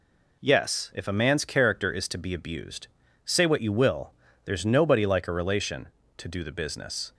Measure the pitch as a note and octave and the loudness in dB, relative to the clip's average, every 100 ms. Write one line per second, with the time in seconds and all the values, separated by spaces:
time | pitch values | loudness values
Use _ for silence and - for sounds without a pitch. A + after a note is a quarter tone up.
0 | _ _ _ _ B2 B2+ - - - - | _ _ _ _ 2 4 2 -6 -6 -6
1 | G2 G2+ B2 D3 - C#3+ A#2+ G2 F#2+ F#2+ | -2 2 2 2 0 4 4 2 -2 -2
2 | - - F#2 F2 E2 D#2+ - - - _ | -6 -6 -6 -6 -6 -8 -10 -16 -18 _
3 | _ _ - - E3+ C#3+ A2+ G2+ C3 D2+ | _ _ -2 2 4 2 0 2 2 2
4 | - _ _ _ - F#2+ G#2 B2+ D#3+ B2 | -10 _ _ _ -6 -2 2 4 4 4
5 | G2+ F#2 F2+ F2 F2 G2+ - C2+ A#1+ _ | 4 0 0 -4 0 -2 -2 -8 -12 _
6 | _ - - F2 D2+ C2+ D2+ A#1+ G1+ - | _ -16 -10 -8 -8 -6 -6 -8 -10 -10
7 | - | -10